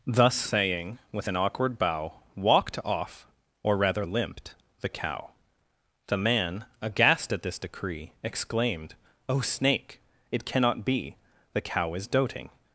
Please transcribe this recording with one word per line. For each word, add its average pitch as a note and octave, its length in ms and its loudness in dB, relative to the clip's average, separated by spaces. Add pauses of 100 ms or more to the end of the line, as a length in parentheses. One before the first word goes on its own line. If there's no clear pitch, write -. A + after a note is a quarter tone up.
Thus B2 280 6
saying, F#2+ 640 0 (120)
with G#2 180 -4
an F#2+ 80 0
awkward A2 420 0
bow, D#2+ 360 0 (220)
Walked A2+ 500 4
off, F2 400 -4 (380)
or G#2 120 4
rather G2 300 2
limped, F#2+ 480 -4 (280)
the G2+ 80 -4
Cow. - 420 -8 (760)
The G2+ 120 0
Man, G2+ 480 0 (160)
aghast A#2 520 2
at F#2 80 -4
this F2+ 160 -6
decree, E2+ 540 -8 (100)
Exclaimed, A2+ 720 -4 (360)
"O C3 100 0
Snake! - 640 -2 (300)
it A#2+ 120 -2
cannot A#2+ 400 2
be; G2+ 320 -2 (380)
The G#2+ 80 0
Cow E2+ 320 -2
is G2 140 -6
doting. - 420 0 (240)